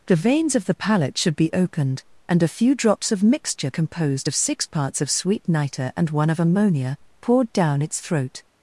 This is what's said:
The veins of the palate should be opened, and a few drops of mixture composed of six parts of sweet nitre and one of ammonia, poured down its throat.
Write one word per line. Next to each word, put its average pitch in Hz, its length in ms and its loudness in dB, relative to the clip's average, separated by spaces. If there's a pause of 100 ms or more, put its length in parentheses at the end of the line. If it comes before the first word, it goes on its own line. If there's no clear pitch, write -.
The 196 80 6
veins 269 400 2
of 220 100 0
the 196 80 -2
palate 180 420 0
should 160 200 0
be 160 180 0
opened, 147 500 -2 (240)
and 175 140 2
a 165 60 4
few 240 260 2
drops 226 380 0
of 196 100 0
mixture 214 480 0
composed 151 600 -2
of 147 80 -4
six - 300 -4
parts 139 360 -4
of 147 100 -2
sweet - 380 -2
nitre 143 480 -2
and 170 140 0
one 151 180 0
of 160 100 0
ammonia, 170 580 2 (240)
poured 240 300 2
down 147 320 2
its - 160 -6
throat. 139 440 -4 (200)